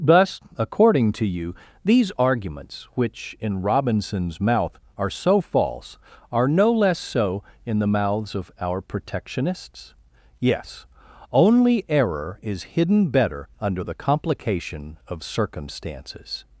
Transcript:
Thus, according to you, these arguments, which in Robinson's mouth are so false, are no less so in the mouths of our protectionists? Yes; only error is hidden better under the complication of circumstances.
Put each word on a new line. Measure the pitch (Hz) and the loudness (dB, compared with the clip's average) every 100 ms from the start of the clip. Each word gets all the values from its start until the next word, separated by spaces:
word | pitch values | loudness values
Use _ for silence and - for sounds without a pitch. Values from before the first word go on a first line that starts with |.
Thus, | 147 170 190 - - - | 6 6 6 -2 -16 -6
according | 113 - 226 143 110 | -6 4 4 6 2
to | - 107 | 2 -2
you, | 87 85 - - _ | -2 -6 -10 -20 _
these | 190 247 196 - | 2 4 2 0
arguments, | 127 127 104 87 71 - - | 0 0 -4 -10 -14 -18 -8
which | - 117 - - - | -2 -2 -4 -16 -8
in | 110 98 | -4 -2
Robinson's | 98 123 135 107 - 98 87 78 | 0 0 2 0 0 -4 -4 -2
mouth | 101 113 85 - _ - | 0 0 -2 -6 _ -6
are | 98 | -6
so | - 175 202 | -2 2 2
false, | - 135 76 60 - - - - _ | 2 0 0 -6 -16 -20 -20 -20 _
are | 117 131 | 0 2
no | 165 220 | 4 4
less | 233 196 175 | 4 2 0
so | - 135 101 98 - _ - | -4 -2 0 -2 -8 _ -4
in | 107 | 0
the | |
mouths | 107 104 101 104 104 | 2 2 0 -2 -4
of | 101 90 - | -8 -8 -8
our | 90 92 | -4 -4
protectionists? | - 101 - 92 - - 147 180 - - - _ _ _ _ _ | -6 -10 -6 -10 -6 -4 -4 -4 -12 -20 -20 _ _ _ _ _
Yes; | 123 92 - - - _ - - - | -2 -2 -6 -20 -20 _ -20 -20 -2
only | 123 185 240 247 233 - | 4 6 6 4 2 0
error | 151 107 76 78 95 | 0 0 -2 -8 -8
is | 110 95 | -6 -6
hidden | - - 170 208 175 | -4 -2 2 2 4
better | 127 101 71 69 - | 2 0 -2 -14 -6
under | 104 92 | -4 -2
the | 85 | -4
complication | 85 - 151 160 151 - 92 - 78 73 78 - | -4 0 0 0 -4 -2 -4 -6 -12 -12 -16 -12
of | 85 | -12
circumstances. | - - 104 - 73 - 82 69 - - - - - _ | -6 -4 -4 -4 -12 -10 -12 -12 -16 -20 -14 -16 -16 _